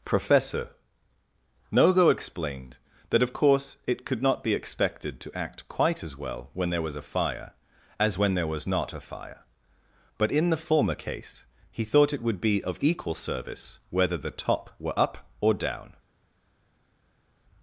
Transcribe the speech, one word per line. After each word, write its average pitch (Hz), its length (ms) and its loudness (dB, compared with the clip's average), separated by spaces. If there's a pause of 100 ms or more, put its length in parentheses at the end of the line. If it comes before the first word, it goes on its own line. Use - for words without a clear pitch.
'PROFESSOR - 640 0 (1000)
NOGO 175 380 6
explained 69 680 -2 (360)
that 117 120 4
of 123 100 -2
course 139 440 2 (100)
it 123 180 -2
could 117 160 -4
not 131 220 0
be 113 100 0
expected 80 680 -4
to - 180 -10
act - 300 -8
quite 160 360 -2
as 71 140 -8
well 64 360 -8
when 90 160 -2
there 87 120 0
was 78 140 -4
a 71 80 -8
fire, 65 500 -4 (460)
as 107 180 2
when 98 160 4
there 87 140 0
was 78 200 -2
not 90 260 -2
a 76 60 -10
fire; - 460 -14 (720)
but 107 140 0
in 160 180 2
the 165 80 2
former 123 380 2
case - 500 -10 (260)
he 113 140 -4
thought 147 280 4
it 117 100 -6
would 107 180 -2
be 104 220 2
of 90 180 -4
equal 135 340 0
service - 640 -8 (100)
whether 87 280 2
the 76 140 -8
top - 480 -2
were 80 200 -4
up - 320 -2 (120)
or 107 120 4
down. 57 400 -4 (1700)